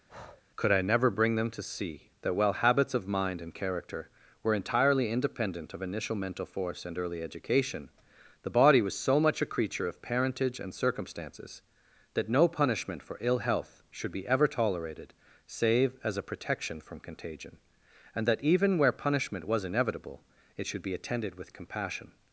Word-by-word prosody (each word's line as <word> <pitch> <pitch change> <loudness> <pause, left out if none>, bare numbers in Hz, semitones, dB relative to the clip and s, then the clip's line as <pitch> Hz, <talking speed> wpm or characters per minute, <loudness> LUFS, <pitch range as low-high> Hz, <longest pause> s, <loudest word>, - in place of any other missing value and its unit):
Could - - +1
I 95 -1 +6
never 120 +6 +4
bring 110 +2 +2
them 110 +1 0
to 105 -3 -8
see 85 -6 -7
that 90 - -1
while 105 -1 +3
habits 130 +3 +4
of 115 -6 -1
mind 95 -3 -1
and 85 -1 -10
character 95 -2 -5 0.3
were 110 - +3
entirely 120 +4 +3
independent 110 - -2
of - - -9
initial 105 +4 -3
mental 95 -3 -5
force 90 -2 -6
and 90 0 -8
early 85 -2 -4
education, 80 - -1 0.5
the - - -5
body 130 0 +8
was 100 - -2
so 135 +3 +3
much 155 0 +3
a - - +1
creature - - -2
of - - -8
parentage 130 +1 -1
and 95 - -8
circumstances, - - -5 0.5
that - - -1
no 150 +8 +6
punishment 145 -9 -1
for - - -11
ill 125 +1 +1
health - - -2
should - - -6
be 95 - -7
ever 130 +4 +5
tolerated 90 - -3 0.3
save 125 +3 +2
as 105 -3 -2
a 100 - -3
protection 80 - -4
from - - -14
contagion, 80 -3 -12 0.6
and 115 +1 -2
that 115 +1 +3
even 185 +4 +4
where 140 -5 +5
punishment 135 - -1
was 110 -3 0
inevitable 90 - -2 0.3
it - - -6
should - - -5
be 95 - -4
attended 110 +2 -4
with - - -13
compassion? - - -7
110 Hz, 170 wpm, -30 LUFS, 95-130 Hz, 0.6 s, body